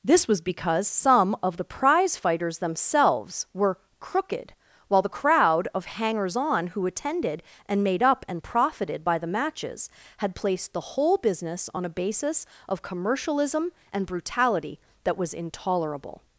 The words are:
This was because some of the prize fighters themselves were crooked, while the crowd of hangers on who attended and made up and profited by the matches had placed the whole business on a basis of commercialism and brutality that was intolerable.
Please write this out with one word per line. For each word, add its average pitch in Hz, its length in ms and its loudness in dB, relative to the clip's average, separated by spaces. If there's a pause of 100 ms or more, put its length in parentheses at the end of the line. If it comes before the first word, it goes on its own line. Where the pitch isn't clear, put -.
This 302 240 6
was 196 140 2
because 175 460 -2
some 220 560 4
of 180 140 -2
the - 60 -6
prize 320 540 2
fighters 165 440 -2
themselves 165 920 0
were 190 260 0 (220)
crooked, - 540 -4 (340)
while 196 140 4
the 190 80 -4
crowd 190 640 4
of 185 100 -2
hangers 214 540 -2
on 247 300 0
who 180 180 -4
attended 185 560 -4 (260)
and 202 160 0
made 185 180 2
up 262 240 4
and 170 160 -8
profited 180 640 -2
by 170 140 2
the 165 80 -4
matches 208 640 -4 (280)
had 196 180 -4
placed - 360 -2
the - 220 -8
whole 330 240 4
business 180 560 -2
on 180 100 -4
a 175 60 -4
basis 214 560 -2 (220)
of 185 160 -4
commercialism 285 880 -2 (220)
and 196 120 -2
brutality 180 760 -2 (240)
that 175 120 0
was 175 160 -2
intolerable. 160 920 -4 (140)